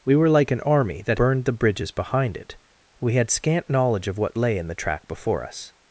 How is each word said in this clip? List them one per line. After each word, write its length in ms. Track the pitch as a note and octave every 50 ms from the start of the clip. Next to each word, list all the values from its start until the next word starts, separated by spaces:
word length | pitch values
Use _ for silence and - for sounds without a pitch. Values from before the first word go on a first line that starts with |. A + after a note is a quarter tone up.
| _
We 120 | C3 C#3
were 140 | D3 D#3+ D#3+
like 200 | D#3 D3 C#3+ -
an 120 | C3 A#2+
army 420 | - D3 D3+ D3 B2+ F#2+ D2 D2 G2
that 160 | - A2+
burned 300 | - B2+ B2+ C3+ C3 B2
the 60 | C3+
bridges 400 | A#2+ A2+ - A2 G2 - D#2+ -
behind 460 | - - F2+ - - C3+ C3+ A#2 E2+
it. 180 | - - - - - _ _ _ _ _ _ _ _
We 140 | B2 A#2+ A2+
had 160 | C3 A#2 A2
scant 400 | - - - D#3 D#3+ E3+ - -
knowledge 380 | C#3 C3+ B2+ B2+ A2+ G2 F2+
of 100 | G2+ F#2+
what 200 | G#2 G#2+ - -
lay 200 | A2+ A#2+ A#2+ G#2+
in 100 | F#2 E2
the 80 | E2 E2
track 320 | - - E2+ D#2 D2+ _
before 360 | - D#2 - - A2+ G2 C#2
us. 320 | A#1+ - - - - - _ _ _ _